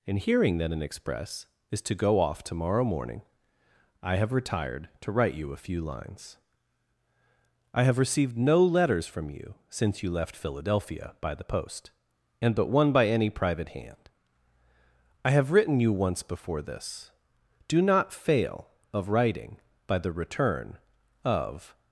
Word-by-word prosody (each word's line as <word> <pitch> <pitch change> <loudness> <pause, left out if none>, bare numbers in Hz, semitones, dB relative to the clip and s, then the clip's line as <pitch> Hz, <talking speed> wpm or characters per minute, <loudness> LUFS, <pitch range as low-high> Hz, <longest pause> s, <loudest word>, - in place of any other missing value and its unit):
And, 100 +1 -1
hearing 100 - +3
that 80 0 -2
an 80 -1 -4
express 75 - -7 0.2
is - - -4
to - - -2
go - - +3
off - - -1
tomorrow 85 +9 -1
morning, - - -4 0.8
I 90 0 -1
have 110 +4 0
retired 90 - -3
to - - -6
write - - +3
you 75 -3 -8
a 70 - -14
few 90 -2 -4
lines. 80 -1 -11 1.4
I 125 - +3
have 130 0 +4
received 135 -2 +2
no 155 +9 +7
letters 175 - +3
from 80 -4 -8
you 70 - -14
since 105 -1 -2
you 95 - -3
left 85 -1 -4
Philadelphia, 95 +8 -4
by - - -4
the - - -14
post, - - -6 0.5
and 115 -1 +3
but - - +1
one 145 +3 +5
by 125 -6 +6
any 110 -1 +3
private 90 -5 -3
hand. - - -16 1.2
I 130 - +4
have 140 0 +4
written 160 - +5
you 115 -2 +4
once 95 -2 -1
before 85 -4 -7
this. 70 - -10 0.6
Do 165 +2 +4
not 190 0 +4
fail - - 0 0.3
of 100 -2 -3
writing 115 +1 0 0.3
by 95 - +1
the 90 0 -4
return 85 -1 -2 0.5
of - - -3
105 Hz, 155 wpm, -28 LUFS, 85-130 Hz, 1.4 s, no